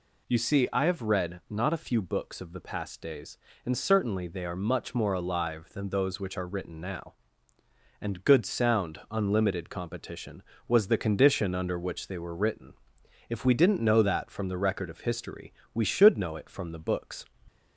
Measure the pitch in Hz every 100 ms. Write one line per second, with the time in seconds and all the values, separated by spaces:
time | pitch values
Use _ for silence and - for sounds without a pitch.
0 | _ _ _ 120 - 147 123 123 156 165
1 | 110 101 87 87 _ 104 127 160 - 117
2 | 90 95 - - 87 87 - 90 82 -
3 | 82 78 67 - _ - - 123 - 196
4 | 127 95 87 92 87 90 104 127 - 123
5 | 107 92 87 87 82 78 - 101 101 98
6 | 95 95 95 - 90 95 - 80 90 95
7 | - _ _ _ _ _ _ _ _ _
8 | 104 92 - 135 - - 120 110 85 80
9 | - 110 101 104 107 90 87 - 87 87
10 | - 85 - 82 - - - 117 98 113
11 | 113 101 139 - 95 92 90 87 90 85
12 | - 92 85 85 107 - 65 - _ _
13 | _ _ _ 117 127 120 185 175 113 113
14 | 101 90 - - 95 90 95 - 87 82
15 | - - - - - _ _ 117 110 -
16 | 208 139 87 80 - - 87 82 85 104
17 | - - - _ - _ _